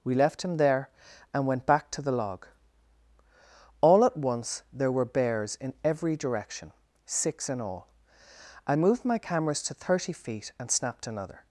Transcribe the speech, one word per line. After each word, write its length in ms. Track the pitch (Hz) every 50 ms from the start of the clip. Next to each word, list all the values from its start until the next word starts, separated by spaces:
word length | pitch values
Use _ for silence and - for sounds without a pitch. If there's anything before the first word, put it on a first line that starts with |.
| _
We 120 | 131 127
left 280 | 127 139 156 - - -
him 140 | 185 175
there 320 | 156 147 143 135 131 135 - _ _ - - - - - _ -
and 140 | 143 139
went 180 | 135 131 127 -
back 260 | - 143 151 - _
to 100 | - -
the 100 | 139 143
log. 360 | 127 123 110 101 92 - - - _ _ _ _ _ _ _ _ _ _ _ _ _ _ _ _ _ - - - - - - - _ _
All 240 | - 156 180 202 240
at 120 | 254 -
once 460 | - 139 131 120 120 120 - - - _ _
there 200 | - 127 135 131
were 140 | 127 131 123
bears 500 | 120 - 139 127 120 113 110 107 104 -
in 180 | _ 131 131 - _ -
every 320 | 156 156 156 175 165 156
direction, 560 | 151 - 131 120 107 101 _ - - 82 78 - _ _ _ _ _ _
six 440 | - - - - 165 - - - -
in 120 | 135 127
all. 260 | 113 98 92 90 - _ _ _ _ _ _ - - - - - - - - - _
I 80 | - 143
moved 300 | 151 165 190 240 247 -
my 120 | 247 233
cameras 460 | 220 - - 175 165 160 156 147 - -
to 100 | - -
thirty 400 | _ - - 180 180 - - 165
feet 380 | - - - 110 107 - - _ -
and 100 | 123 120
snapped 380 | - - - 123 - _ -
another. 320 | 123 110 104 98 92 - - _ _